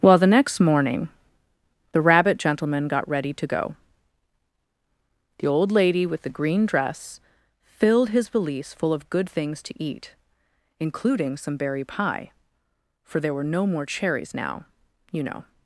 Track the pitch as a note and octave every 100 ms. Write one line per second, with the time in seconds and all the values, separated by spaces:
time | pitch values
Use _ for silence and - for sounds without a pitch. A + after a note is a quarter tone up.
0 | G3 F#3 F#3 A3+ C#4+ - E3 D3 C3+ -
1 | E3+ _ _ _ _ _ _ _ _ D#3+
2 | D#3+ E3+ F#3 - D#3 D3 D3+ C#3+ D3 C#3
3 | - C#3+ C#3 D3 D3+ - - - _ _
4 | _ _ _ _ _ _ _ _ _ _
5 | _ _ _ - C#3+ C#3+ G3 G#3 F#3 F3
6 | F3+ D#3+ E3 D#3+ D3+ F#3 A3 D3 C3+ -
7 | - - _ _ _ _ _ _ G#3+ A#3
8 | B3 A#3 A3 A3+ E3 C3+ D3+ - D#3+ D#3
9 | - F3+ F#3 - D3 D3 - - D#3 -
10 | - _ _ _ _ _ _ _ D#3+ -
11 | A#3 C4 C#3 C#3 - C#3+ C#3 C3+ C3+ -
12 | G3 - - _ _ _ _ _ _ _
13 | _ D#3+ D3+ C#3 D3 E3+ G3 E3 C#3+ -
14 | F#3+ C#3 - - D2 - - _ _ _
15 | _ E3+ C3+ - - _